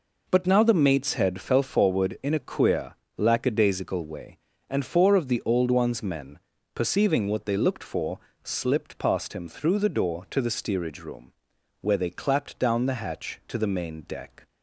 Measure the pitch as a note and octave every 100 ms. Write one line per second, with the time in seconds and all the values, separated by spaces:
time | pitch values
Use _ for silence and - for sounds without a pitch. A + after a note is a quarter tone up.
0 | _ _ _ F3+ F3+ F#3+ A3 F#3+ C#3 C3+
1 | - - F#2+ F#2 - C3 C3+ - G2 F#2
2 | F#2+ G2 C#3 D3+ - - A2+ E2 C2 -
3 | _ - G#2+ A#2 B2+ A2 G#2 F#2 F#2 F#2
4 | D#2 D2+ A#1 - _ _ _ C#3 C3 F3
5 | F#3+ G3 C3+ A#2+ A2 B2 B2 B2 A#2+ A#2
6 | G2+ D#2+ C2+ D2+ _ _ _ - A#2 G3
7 | G#3 D3 G2+ G#2 - G2 D3 - - F#2
8 | D#2+ F#2 _ _ - - B2+ C#3+ _ -
9 | B2 F#2 - F#2 F2 - D#3 G3+ G3+ B2
10 | F2+ E2 F#2 C#3 A#2+ - - F#2+ E2+ D#2+
11 | D#2+ B1 B1+ _ _ _ _ _ G2+ G2+
12 | F2 - - C#3 - - B2 A#2+ C3 B2
13 | G2+ D#2 - - - A2+ G#2 F#2+ E2+ D#2+
14 | D#2+ C#2 B1+ - _ _